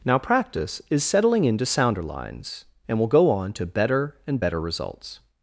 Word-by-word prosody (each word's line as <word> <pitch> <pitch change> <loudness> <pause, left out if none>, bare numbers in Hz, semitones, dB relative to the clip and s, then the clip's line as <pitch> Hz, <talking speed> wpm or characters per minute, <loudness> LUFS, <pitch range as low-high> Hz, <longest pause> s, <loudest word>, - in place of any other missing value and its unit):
Now, 125 +1 +3
practice 240 - -2
is 145 -2 +1
settling 215 +5 +3
into 115 -1 +1
sounder 120 -6 +1
lines 75 -6 -11 0.2
and 115 - -2
will 110 +1 +1
go 155 +8 +6
on 95 -5 -2
to 90 - -6
better 130 +10 -1
and 140 -4 -3
better 85 -4 -2
results. 85 0 -8
125 Hz, 175 wpm, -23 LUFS, 95-150 Hz, 0.2 s, go